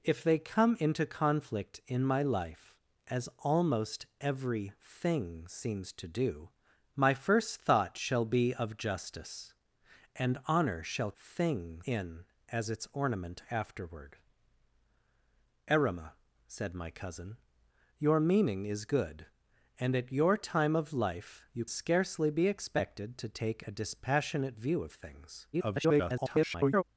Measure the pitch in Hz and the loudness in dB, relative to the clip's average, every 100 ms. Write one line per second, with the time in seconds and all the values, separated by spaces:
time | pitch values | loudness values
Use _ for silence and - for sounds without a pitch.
0 | - 151 165 160 - - 233 226 151 - | 0 2 2 2 2 4 4 4 0 0
1 | 151 - 151 151 - 107 - - - 127 | -4 0 2 2 0 -4 -4 -12 -4 0
2 | 131 135 143 104 85 82 - _ _ _ | 2 2 2 0 -2 -10 -20 _ _ _
3 | - 127 123 _ 143 160 175 117 110 - | -6 -4 -4 _ 0 2 4 2 0 -6
4 | - _ 143 135 127 113 98 - - - | -14 _ -4 -2 -2 -2 -4 -10 -20 -4
5 | 175 160 87 82 85 - 120 101 92 - | 0 0 -2 -8 -12 -6 -4 -4 -6 -12
6 | 87 87 127 76 85 _ _ _ _ - | -8 -2 -2 -2 -12 _ _ _ _ 2
7 | 135 135 - 220 - - - 120 92 - | 2 2 4 2 2 -4 4 4 4 -4
8 | - 123 113 123 120 123 113 107 113 95 | 0 0 4 4 2 0 -4 -2 -4 -4
9 | - 82 - - - _ _ _ _ - | -6 -12 -12 -14 -16 _ _ _ _ -20
10 | _ - 127 127 - 160 147 82 80 - | _ -2 0 0 2 2 2 -2 -6 -4
11 | 107 - - - 170 120 85 82 110 117 | -4 -6 -12 0 0 0 -4 -8 -4 -2
12 | 87 82 - _ - 117 107 110 - 139 | -4 -10 -16 _ -6 -4 -4 -6 -6 -2
13 | 139 104 87 90 - 113 107 - 85 82 | 0 0 -4 -10 -6 -4 -4 -8 -12 -12
14 | 69 - _ _ _ _ _ _ _ _ | -18 -20 _ _ _ _ _ _ _ _
15 | _ _ _ _ _ _ - 156 127 87 | _ _ _ _ _ _ 2 4 4 0
16 | 80 - _ _ _ - 101 87 82 - | -10 -18 _ _ _ -8 -6 -6 -10 -8
17 | 92 87 90 113 _ _ _ _ _ _ | -10 -10 -12 -14 _ _ _ _ _ _
18 | 147 156 160 202 170 95 104 104 107 139 | 2 4 6 6 4 0 -4 -6 0 0
19 | 82 76 - _ _ _ _ - 127 127 | 0 -8 -20 _ _ _ _ -4 0 0
20 | 127 131 165 208 - 170 151 160 151 143 | 0 2 4 2 0 2 4 2 0 0
21 | 101 87 - - _ 120 113 - - 170 | 0 -2 -12 -20 _ -8 -6 -6 0 2
22 | 185 - 156 151 185 196 - - - - | 2 0 0 2 2 0 -4 -2 -2 -4
23 | 104 123 113 - 110 110 - 104 107 - | -10 -8 -10 -4 -4 -4 -8 -6 -8 -6
24 | - 147 - 151 135 107 120 165 80 - | 0 0 0 -4 -4 -4 -2 -2 -4 -12
25 | 78 71 76 - - 165 110 101 160 147 | -18 -18 -18 -18 -6 -4 -2 0 4 4
26 | 87 123 135 156 156 - 139 196 - | 4 -2 0 2 2 2 2 2 0